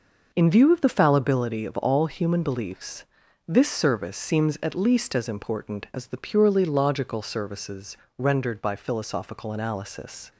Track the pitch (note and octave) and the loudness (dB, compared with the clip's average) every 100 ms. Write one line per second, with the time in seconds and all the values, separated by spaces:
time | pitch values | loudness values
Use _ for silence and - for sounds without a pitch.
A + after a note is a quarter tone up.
0 | _ _ _ - E3+ G3 C#4+ E4+ B3+ - | _ _ _ 2 4 8 6 6 2 4
1 | D#3 C#3+ C3 C3 A#2+ A2 G#2+ - - C#3 | 4 4 2 0 0 -4 -4 -2 0 2
2 | D#3 - E3+ F3 D3+ B2 G2 F#2+ - - | 0 -2 0 0 0 -4 -6 -10 -14 -16
3 | - _ _ _ - F3+ D4 - D3+ A2 | -18 _ _ _ 2 4 4 2 0 0
4 | F2+ - - D#3+ D#3 D3 D#3 E3+ A3 B3 | -4 -8 0 2 2 0 -4 -2 2 2
5 | - B2+ A#2 G#2 - G#2+ - G#2 - B2+ | 0 -2 -2 -6 -6 -6 -6 -10 -8 -12
6 | - B2+ - G#3 G#3+ G3 F3 C#3+ C#3+ C#3 | -10 -12 -2 4 4 4 2 2 0 0
7 | C3 A2+ - A2+ G2+ G2 - G2 G2 - | -4 -6 -6 -6 -6 -10 -10 -12 -14 -20
8 | _ - C3+ C#3 B2 G#2+ G#2+ G2+ - A#2 | _ -2 0 0 -2 -4 -4 -4 -4 -4
9 | G#2+ F2+ - G#2+ G#2+ G#2+ A2+ G#2 - - | -4 -6 -6 -10 -8 -6 -4 -6 -8 -12
10 | - - - | -14 -16 -18